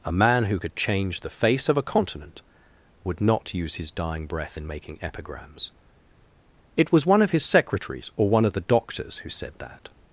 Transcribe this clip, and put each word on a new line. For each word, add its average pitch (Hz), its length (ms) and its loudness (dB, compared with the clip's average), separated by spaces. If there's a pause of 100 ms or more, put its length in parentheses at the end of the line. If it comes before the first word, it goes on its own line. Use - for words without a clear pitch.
A - 80 -4
man 113 340 4
who 98 140 0
could 82 180 -8
change 98 440 -2
the 80 100 -10
face 120 380 2
of 143 100 2
a 143 40 0
continent - 600 -4 (600)
would 90 160 -4
not 110 340 2
use 85 220 -4
his 80 160 -8
dying 80 360 -4
breath 78 320 -8
in 78 120 -8
making 78 340 -12
epigrams. 73 720 -12 (1040)
It - 160 2
was 151 140 6
one 202 160 6
of 202 80 4
his 160 140 2
secretaries - 720 0
or 104 120 4
one 110 160 6
of 104 100 2
the 98 60 0
doctors - 580 0
who - 120 -12
said - 280 -8
that. - 320 -16 (240)